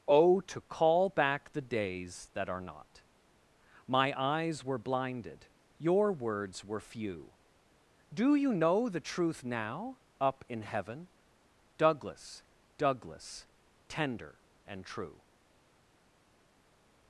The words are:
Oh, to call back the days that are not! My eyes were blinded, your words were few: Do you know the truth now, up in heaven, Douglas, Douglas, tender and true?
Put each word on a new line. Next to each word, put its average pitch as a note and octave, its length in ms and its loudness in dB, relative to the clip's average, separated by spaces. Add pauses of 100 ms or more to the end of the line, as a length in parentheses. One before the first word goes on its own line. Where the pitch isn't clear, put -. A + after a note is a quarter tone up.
Oh, E3+ 340 8
to - 200 -10
call E3+ 480 2
back C#3+ 420 0
the D3+ 100 -6
days F#2 720 -4
that G2 160 -4
are F#2 120 -6
not! D#2+ 420 -16 (840)
My C3 300 4
eyes D3 460 0
were C3 140 -4
blinded, B2+ 720 -4 (300)
your F#3+ 340 2
words G#2 540 -4
were G#2 140 -6
few: F#2+ 560 -10 (800)
Do B3 220 4
you C#4 180 2
know F#3 360 4
the E3+ 100 -4
truth - 440 -2
now, B2 560 -6 (200)
up C3+ 300 0
in A2+ 140 -6
heaven, A2+ 460 -6 (680)
Douglas, C#3+ 680 0 (340)
Douglas, A#2+ 720 -2 (400)
tender A2+ 560 -4 (200)
and F#2+ 220 -12
true? - 380 -10 (1900)